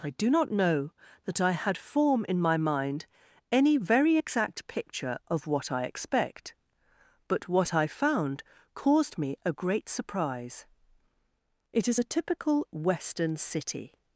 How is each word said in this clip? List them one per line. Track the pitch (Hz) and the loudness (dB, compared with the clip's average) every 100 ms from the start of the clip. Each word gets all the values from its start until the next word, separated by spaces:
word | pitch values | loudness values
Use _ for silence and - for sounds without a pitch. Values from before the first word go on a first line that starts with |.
I | 143 | -8
do | 139 220 | 0 2
not | 320 302 | 4 2
know | 202 180 151 143 _ - - | 2 2 2 -2 _ -20 -12
that | - - | -4 0
I | 185 | 2
had | 175 214 180 | 2 -2 -4
form | - 294 294 262 - | -2 2 2 2 0
in | 180 | 2
my | 170 160 | 2 2
mind | 156 143 139 147 - _ _ _ _ | 2 0 -2 -4 -8 _ _ _ _
any | 247 285 294 | 4 4 4
very | 175 240 311 | 2 2 4
exact | 320 - 240 208 - - | 2 0 -2 -2 -6 -8
picture | - - - 131 120 _ | -8 -8 -8 -6 -6 _
of | 165 - | -4 0
what | 147 - | -2 -2
I | 127 | -4
expect, | 123 - - 262 131 - - _ _ _ _ _ _ _ _ | -4 -8 -2 0 -2 -6 -18 _ _ _ _ _ _ _ _
but | 170 - | -4 2
what | 180 175 | 2 2
I | 165 156 | 0 0
found | - 294 269 143 139 - _ _ | 0 0 0 -2 -4 -10 _ _
caused | - 277 302 294 - | -2 4 4 2 -2
me | 139 139 | -4 -2
a | 180 | -4
great | 143 180 208 - | -2 -2 -2 -2
surprise. | - - 196 151 123 120 - - _ _ _ _ _ _ _ _ _ _ | -6 -4 -4 -4 -4 -10 -14 -16 _ _ _ _ _ _ _ _ _ _
It | 240 240 | -2 0
is | 233 | 0
a | |
typical | 240 - - 349 - 294 - | 0 -2 -2 -4 0 0 -2
western | 160 165 180 - - 160 160 | -4 -2 -2 -4 -2 -2 0
city. | - 160 - - 110 _ _ | -2 -2 -6 -10 -12 _ _